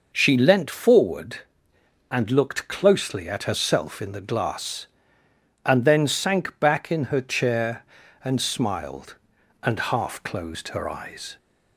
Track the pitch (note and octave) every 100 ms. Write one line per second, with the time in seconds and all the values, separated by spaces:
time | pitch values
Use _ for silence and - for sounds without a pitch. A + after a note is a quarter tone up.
0 | _ - - C3 C3+ G3 D3 - - A#3
1 | G#2 D2 D#2+ - - _ _ _ _ _
2 | _ B2+ G#2 C3+ - - - - G3 G3
3 | - G2+ E2+ G2+ - G#2+ - B2 D#2 -
4 | G2 G2+ G2 A#2 E2+ - - - - _
5 | _ _ _ _ _ _ - B2+ C3 D3+
6 | D3 - F#3 F#3+ - _ D3 D#3 - D#3+
7 | B2+ C#3 C3 - B2+ A#2 A2+ A#2+ _ -
8 | - _ C3 C3 - - A2 F2+ C#2+ C2+
9 | - - _ _ _ _ - A2 - B2
10 | F#2 - - G2+ E2 D#2+ - - D#2 D#2
11 | - - - - _ _ _